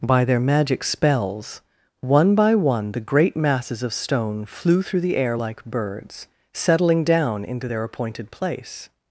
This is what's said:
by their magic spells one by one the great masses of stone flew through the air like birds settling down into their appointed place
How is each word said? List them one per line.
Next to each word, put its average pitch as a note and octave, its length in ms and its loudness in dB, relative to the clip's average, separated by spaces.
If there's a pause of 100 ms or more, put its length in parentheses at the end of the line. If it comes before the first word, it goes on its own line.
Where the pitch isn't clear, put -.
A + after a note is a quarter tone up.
by B2+ 240 4
their B2 140 2
magic C#3 440 0
spells G#2+ 760 -2 (400)
one D3 320 4
by G#3+ 220 4
one A#2+ 380 0
the B2 60 -4
great C#3 380 2
masses C3 460 -2
of A#2+ 100 -4
stone G#2+ 520 -4
flew F3 360 0
through F#3 200 -2
the F3+ 140 -2
air A#2+ 220 0
like A2+ 300 -6
birds G#2 640 -8 (260)
settling E3 480 2
down C#3+ 420 2
into B2 240 -6
their A2+ 160 -2
appointed A2+ 460 -6
place - 600 -8 (220)